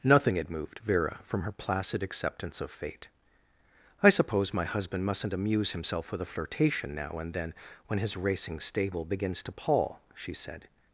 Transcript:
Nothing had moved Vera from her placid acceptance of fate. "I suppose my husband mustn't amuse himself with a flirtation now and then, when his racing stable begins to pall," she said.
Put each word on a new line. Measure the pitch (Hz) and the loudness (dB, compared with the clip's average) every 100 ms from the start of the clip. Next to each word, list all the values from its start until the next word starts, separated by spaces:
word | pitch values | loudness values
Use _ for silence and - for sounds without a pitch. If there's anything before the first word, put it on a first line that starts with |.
Nothing | 131 139 127 | 8 8 8
had | 92 78 | 0 -2
moved | 80 76 - | -6 -6 -6
Vera | 107 92 78 - | 2 2 2 -4
from | - 104 | -4 -2
her | 101 | -2
placid | - - 95 95 101 | -4 -2 0 0 -2
acceptance | 95 - - - 82 - | -2 -2 -2 -4 -10 -6
of | 73 | -8
fate. | - 78 - - _ _ _ _ _ _ _ - _ | -8 -10 -10 -20 _ _ _ _ _ _ _ -20 _
"I | 202 | 8
suppose | 190 147 101 98 | 8 2 2 0
my | 98 | -2
husband | 82 107 92 92 | -2 -2 -2 -2
mustn't | 98 98 107 | 0 0 -2
amuse | 92 104 107 101 | -2 2 2 2
himself | 85 82 85 - | -2 -2 -2 -4
with | 85 | -6
a | |
flirtation | 87 - 80 - 156 - 71 | -4 -6 -6 2 2 2 -6
now | 73 73 82 | -6 -6 -6
and | 82 | -6
then, | 80 82 - - - - | -4 -6 -10 -20 -20 -4
when | 107 | -2
his | 104 92 | -2 0
racing | 98 92 - 80 | 0 0 -4 -4
stable | - 107 98 90 | -2 0 -2 -2
begins | 82 95 95 92 | -4 -2 -2 -2
to | - | -6
pall," | - - 139 73 - _ | -6 2 2 2 -6 _
she | - - | -14 -8
said. | - - 80 - _ _ | -6 -8 -10 -18 _ _